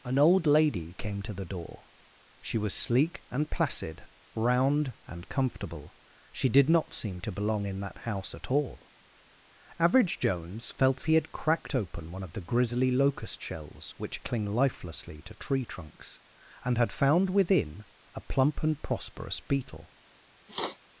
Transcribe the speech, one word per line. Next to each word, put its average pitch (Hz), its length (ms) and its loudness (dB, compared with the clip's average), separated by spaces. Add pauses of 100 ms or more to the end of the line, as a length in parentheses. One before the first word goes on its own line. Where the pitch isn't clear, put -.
An 127 140 -2
old 165 300 4
lady 143 460 2
came 101 280 -2
to 101 120 -6
the 92 120 -4
door. 87 440 -8 (520)
She - 160 -2
was 104 160 2
sleek 135 560 2
and 143 220 -2
placid, - 540 0 (280)
round 131 600 2 (120)
and 87 240 -10
comfortable. 80 680 -4 (360)
She - 180 0
did 135 220 6
not 165 220 2
seem 92 260 2
to 104 120 -4
belong 104 360 -2
in 98 140 -4
that 101 180 -8
house 101 340 -4
at - 160 -8
all. 131 400 -2 (880)
Average 185 400 4
Jones 92 540 0
felt 131 300 2
as - 40 0
he 156 100 4
had 160 160 2
cracked - 420 -2
open 85 380 -2
one 95 100 -4
of 87 120 -8
the 101 80 -4
grisly 123 500 2
locust 135 500 0
shells 78 560 -8
which - 260 -6
cling 110 220 -2
lifelessly 101 760 -2
to - 100 -14
tree 135 320 -4
trunks, - 540 -12 (440)
and 123 140 0
had 117 140 2
found 175 400 2
within 120 520 0 (300)
a - 80 -8
plump - 400 2
and 156 220 0
prosperous - 560 -2
beetle. - 560 -4 (1040)